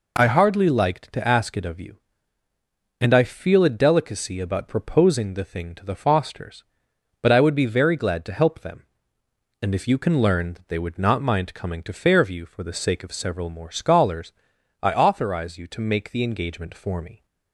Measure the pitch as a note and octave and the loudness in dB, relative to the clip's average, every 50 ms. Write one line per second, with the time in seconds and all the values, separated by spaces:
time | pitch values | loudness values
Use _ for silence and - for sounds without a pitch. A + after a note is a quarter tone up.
0 | _ _ _ - B2 A#2 A#2 E3 G3 G#3+ G3 G#3 G3 E3+ C#3 A2+ G2 F2+ F2+ - | _ _ _ 2 2 4 4 4 2 4 2 2 2 2 2 2 0 0 -2 -6
1 | - - - B2 - A#2 B2 A#2 A2 - - G#2+ F2 E2+ E2+ F2 F2 F#2 - _ | -14 -10 -8 -4 0 2 2 2 0 -2 -8 -8 -8 -6 -10 -10 -14 -16 -16 _
2 | _ _ _ _ _ _ _ _ _ _ _ _ _ _ _ _ _ _ _ _ | _ _ _ _ _ _ _ _ _ _ _ _ _ _ _ _ _ _ _ _
3 | B2 A#2+ B2 B2 B2 - - - - F#3 F#3+ F#3+ F3+ D#3 A2+ G#2+ C3+ D3 E3+ E3+ | 2 4 6 4 4 2 -4 -4 2 4 4 6 4 4 2 4 4 4 4 4
4 | D#3 - G#2+ - - - F#2 F2+ F#2 F2 F#2+ F2+ - - - G#2+ - - - D3+ | 0 -2 -10 -10 -8 -8 -6 -6 -4 -4 -4 -6 -6 -4 -6 -6 -6 0 2 4
5 | F3 F#3+ D3+ A#2+ G#2+ G2 F#2 G2 F#2 _ - F#2+ E2+ E2+ E2 - G2 G2 F#2+ - | 4 4 2 0 -4 -4 -6 -8 -8 _ -8 -10 -10 -10 -14 -14 -10 -10 -10 -4
6 | - C#3+ D3+ D#3 - - - - - G#2+ - - _ _ _ _ _ _ _ _ | 0 2 2 2 0 -4 -14 -16 -18 -20 -20 -20 _ _ _ _ _ _ _ _
7 | _ _ _ _ - A#2 A#2+ B2 C#3+ D#3 D3 C#3+ C#3 A2+ G#2+ B2 C#3 E3 F3 - | _ _ _ _ 2 4 6 6 6 4 2 2 -2 0 2 2 2 2 0 0
8 | A#2 G2 E2+ E2+ - - G2 - D#3 D#3+ - - - F2+ E2+ - _ _ _ _ | -2 -2 -2 -4 -6 -10 0 2 2 2 2 -2 -14 -14 -14 -14 _ _ _ _
9 | _ _ _ _ _ _ _ _ _ _ _ _ - G2 F#2+ F#2 - A#2+ B2+ C3 | _ _ _ _ _ _ _ _ _ _ _ _ -4 -2 -2 -2 0 0 -2 0
10 | - E3+ E3+ C#3+ A2+ G2+ F#2 F2 E2+ E2+ F2 - - _ F2 E2 E2+ E2+ F2 - | 2 0 2 4 4 2 2 0 -2 -4 -8 -12 -10 _ -6 -4 -4 -6 -6 0
11 | F#2+ G2+ B2+ B2 C3+ C3 A2 F#2+ F#2 - - - - F2+ E2+ E2 E2+ - G2 - | 0 0 2 2 0 0 0 0 -2 -6 -10 -10 -8 -8 -8 -8 -10 -12 -14 -2
12 | - E3+ F#3 F#3 C3+ F#2 F2+ E2+ E2 - _ - F2 E2+ E2 - - G#2 F#2 - | 0 2 4 4 2 0 -4 -12 -12 -14 _ -12 -10 -10 -10 -4 -2 -2 -2 -2
13 | - F2+ - - - F#2+ E2+ F2+ F2 E2+ E2 E2 E2+ E2+ - - - - E3+ F3 | -6 -14 -12 -8 -8 -6 -6 -6 -8 -8 -8 -12 -14 -12 -12 -6 0 2 4 4
14 | D3 G2 E2+ E2 E2 - _ _ _ _ _ _ _ _ _ _ - G2 E2 A#2+ | 4 2 -2 -8 -10 -14 _ _ _ _ _ _ _ _ _ _ -4 -2 2 2
15 | D3 G3 F#3+ - C3+ G2+ F#2 E2 E2 E2+ E2 E2+ E2+ F2+ - - A2 A2 G#2+ G#2 | 2 2 2 0 -4 -4 -4 -6 -6 -8 -12 -14 -16 -14 -10 -6 -4 -2 -2 -2
16 | - - - A#2+ A#2+ A#2+ A2 F#2 F2 E2+ E2 - E2 D#2 - - _ G2+ F#2 E2+ | -4 -6 -4 -4 -4 -4 -4 -4 -6 -6 -6 -10 -14 -14 -14 -10 _ -6 -6 -6
17 | D#2+ - - _ _ _ _ _ _ _ | -8 -12 -18 _ _ _ _ _ _ _